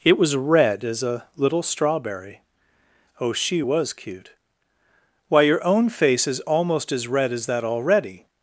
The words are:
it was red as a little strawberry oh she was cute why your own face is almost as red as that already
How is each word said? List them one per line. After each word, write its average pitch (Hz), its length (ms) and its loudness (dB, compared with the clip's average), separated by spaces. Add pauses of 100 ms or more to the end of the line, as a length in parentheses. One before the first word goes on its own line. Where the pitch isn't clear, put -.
it 170 140 6
was 151 180 0
red 131 480 2
as 113 200 -4
a 120 320 -6
little 143 260 0
strawberry 113 800 -4 (760)
oh 117 140 -2
she 170 280 -2
was 143 340 -2
cute - 380 -14 (960)
why 151 160 6
your 151 200 4
own 214 260 2
face 131 380 2
is 135 140 -4
almost 165 500 -2
as 123 160 -4
red 131 260 0
as 117 140 -6
that 120 180 -2
already 117 600 -2 (180)